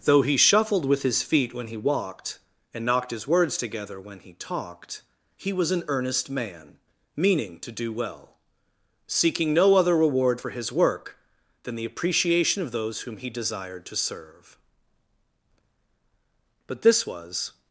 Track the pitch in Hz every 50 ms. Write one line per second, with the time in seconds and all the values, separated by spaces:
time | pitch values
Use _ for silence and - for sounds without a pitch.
0 | - - 143 147 120 139 147 117 - - 196 214 220 214 208 185 147 135 139 135
1 | - 131 117 - - - 160 147 127 113 - 123 120 110 113 110 107 139 143 123
2 | 101 95 95 - - - - - _ _ _ _ _ _ - 113 113 120 123 127
3 | 123 - 120 110 - 135 165 180 175 147 - - 123 107 107 107 104 95 101 95
4 | 95 101 101 92 - 101 87 _ - - 180 156 107 90 85 - - - - -
5 | _ _ _ _ _ _ _ _ - 190 196 180 175 151 185 175 170 - 143 131
6 | 127 127 127 - - - 135 135 120 101 87 80 80 76 - _ _ _ _ _
7 | _ _ _ 143 175 202 190 147 110 90 85 82 - 127 110 110 120 113 110 113
8 | 117 101 80 71 67 _ _ _ _ _ _ _ _ _ _ _ _ _ _ _
9 | _ - - - - 170 - - 165 156 151 160 190 202 196 190 175 180 175 160
10 | 160 151 131 131 131 127 123 123 - 120 101 120 117 - 123 151 180 135 95 -
11 | - - - _ _ _ _ _ _ _ _ _ _ 127 117 117 113 110 - -
12 | 165 185 170 - - 170 170 170 170 - - 202 175 123 110 117 110 113 110 -
13 | - 123 110 98 123 127 110 123 110 101 110 98 95 92 92 92 87 - 107 -
14 | - - 104 87 80 78 80 87 _ - - _ _ _ _ _ _ _ _ _
15 | _ _ _ _ _ _ _ _ _ _ _ _ _ _ _ _ _ _ _ _
16 | _ _ _ _ _ _ _ _ _ _ _ _ _ - 131 - - 226 - -
17 | - - 92 87 85 87 90 - - - _ _ _ _